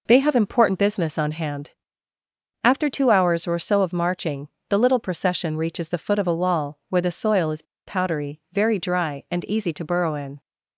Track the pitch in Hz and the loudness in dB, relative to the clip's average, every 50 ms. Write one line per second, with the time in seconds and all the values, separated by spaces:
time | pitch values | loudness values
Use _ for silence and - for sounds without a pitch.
0 | _ - 233 269 269 302 294 240 208 - - - 233 - 190 - 196 208 - - | _ 4 4 4 4 4 2 2 0 2 4 2 4 4 4 2 0 0 2 0
1 | 170 156 - - 151 151 156 160 165 147 147 143 147 - _ _ _ _ _ _ | -2 -2 -2 -2 -2 -2 -4 -4 -6 -6 -6 -8 -10 -12 _ _ _ _ _ _
2 | _ _ _ _ _ _ _ _ _ _ _ _ - 240 277 - 302 294 - - | _ _ _ _ _ _ _ _ _ _ _ _ 0 0 2 2 -2 -4 0 2
3 | 277 254 214 190 185 175 170 165 - 180 170 170 - - 208 202 196 165 180 175 | 4 4 4 4 4 2 2 0 0 -4 -4 -4 0 0 2 2 2 0 0 -2
4 | 170 175 185 - - 160 143 139 143 - _ _ _ _ 196 208 233 254 262 240 | -2 -2 -2 -2 -4 -6 -6 -6 -10 -14 _ _ _ _ 2 2 4 4 2 2
5 | - - 175 - - 180 180 - - 160 156 156 160 165 - - 165 - - 165 | 0 -4 -6 0 -2 -2 -2 0 -4 -4 -2 -2 -4 -4 -4 -6 -6 -4 -6 -6
6 | - - 202 202 196 180 165 165 180 185 180 160 147 143 147 _ _ _ 185 180 | -2 -2 -2 0 0 -2 0 0 0 0 0 0 -2 -4 -8 _ _ _ -2 0
7 | 175 180 170 - - 214 214 190 165 156 156 151 - _ _ _ _ - - 196 | 0 0 -4 -2 0 2 2 2 2 0 -4 -6 -10 _ _ _ _ -6 -4 -2
8 | 185 180 165 151 147 143 147 _ _ _ _ 196 208 226 226 185 - 180 180 180 | -2 -2 -2 -4 -4 -8 -10 _ _ _ _ 0 0 2 0 0 0 -2 0 0
9 | 170 156 143 139 - _ 175 175 - - 208 220 - 180 156 - 165 - 175 180 | 0 -2 -4 -8 -8 _ -6 -6 -2 -2 -4 -2 -2 -2 -4 -4 -4 -2 0 0
10 | 175 160 151 147 143 139 139 143 _ _ _ _ _ _ _ | 0 0 -2 -4 -6 -8 -10 -14 _ _ _ _ _ _ _